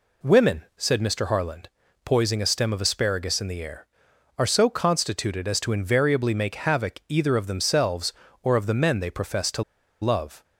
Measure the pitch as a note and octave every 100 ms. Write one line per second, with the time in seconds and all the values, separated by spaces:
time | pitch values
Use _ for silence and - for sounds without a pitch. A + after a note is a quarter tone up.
0 | _ _ C3+ A3 G#3 D#2+ - _ - A#2
1 | G#2+ - F#2+ G#2 E2+ E2 - _ _ _
2 | - B2 A2+ A2 G2+ - A#2 G2+ G2 -
3 | A2 F#2+ F2+ - G2 F2 D#2+ D2+ _ _
4 | _ _ _ - B2 - A#3 - F3 E3+
5 | - G#2 G#2+ F#2 F#2 G2+ - G#2 F#2 B2
6 | D3 C#3 A#2+ G#2+ G#2 - D#3 D3 G2+ -
7 | _ D3+ D3 A#2+ G2 F#2+ - D#3 A2 F2
8 | E2+ - - _ B2+ A#2+ G2+ A2+ D#3+ A2+
9 | F2 - G2 G#2 - - A2 _ _ _
10 | A2+ G#2+ D2+ - _